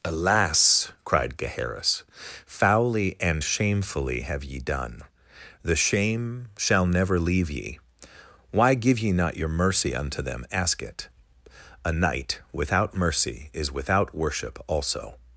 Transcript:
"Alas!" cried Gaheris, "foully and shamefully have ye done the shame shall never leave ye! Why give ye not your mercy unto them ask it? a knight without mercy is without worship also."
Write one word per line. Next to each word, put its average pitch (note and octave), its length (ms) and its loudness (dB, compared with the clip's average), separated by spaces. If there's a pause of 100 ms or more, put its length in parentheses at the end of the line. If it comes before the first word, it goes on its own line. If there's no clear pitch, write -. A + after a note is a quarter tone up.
"Alas!" E2+ 880 2 (120)
cried B1+ 340 0
Gaheris, - 640 -4 (420)
"foully G#2+ 760 2
and D#2+ 240 0
shamefully D2 800 0
have C#2 220 -4
ye C2+ 140 -8
done B1 440 -4 (600)
the E2 140 2
shame A2+ 800 0
shall F#2+ 300 4
never F2+ 340 4
leave F2 300 2
ye! A1+ 280 -8 (760)
Why B2 220 6
give B2 240 4
ye A2 140 0
not F2 240 2
your D#2+ 140 -2
mercy E2+ 440 2
unto C#2 280 -4
them B1 280 -6
ask - 320 -2
it? - 260 -12 (760)
a E2 80 0
knight D#2 480 -2 (120)
without F#2+ 440 0
mercy D2 560 -2
is D2 180 -6
without F#2+ 440 0
worship D2+ 520 -4
also." - 520 -4 (180)